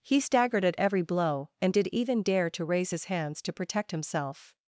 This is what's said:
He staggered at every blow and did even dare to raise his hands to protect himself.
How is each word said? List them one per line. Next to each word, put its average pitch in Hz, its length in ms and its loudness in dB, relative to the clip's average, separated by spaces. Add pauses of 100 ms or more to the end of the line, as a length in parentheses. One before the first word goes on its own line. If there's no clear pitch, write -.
He 277 180 2
staggered 240 460 2
at 175 120 4
every 196 240 2
blow 160 480 0 (120)
and 190 120 2
did 202 180 2
even 233 320 0
dare 185 280 2
to 170 140 -6
raise 180 260 0
his 170 160 -6
hands 156 360 -4
to - 120 -8
protect - 380 -4
himself. 151 640 -6 (220)